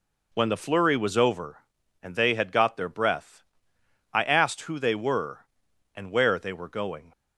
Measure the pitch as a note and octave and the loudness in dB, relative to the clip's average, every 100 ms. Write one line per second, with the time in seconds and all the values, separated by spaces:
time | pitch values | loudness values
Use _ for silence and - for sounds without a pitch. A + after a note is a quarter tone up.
0 | _ _ _ - A2+ G#2 - E3 E3+ C3+ | _ _ _ -2 0 0 0 2 4 2
1 | G#2 G#2 B2 F2+ D#2 - _ _ _ _ | 2 4 2 2 -10 -16 _ _ _ _
2 | F#2 F2+ A#2 A2+ G2 A2+ A2+ - A2 F#2+ | -10 0 0 2 0 2 2 2 -8 0
3 | A2 D#2+ - - _ _ _ _ _ _ | 0 0 -6 -20 _ _ _ _ _ _
4 | _ A2 A2+ D#3 D3+ - - D3+ C3 G#2+ | _ -4 2 2 2 -2 -10 -4 -2 0
5 | A#2+ B2 D2+ C2+ _ _ _ _ _ - | -2 -2 -4 -12 _ _ _ _ _ -16
6 | G2 G#2+ B2+ F2+ G2 F2 E2+ G#2+ G2+ D2+ | -4 2 2 2 -4 -10 -10 -6 -6 -8
7 | E2 _ _ | -14 _ _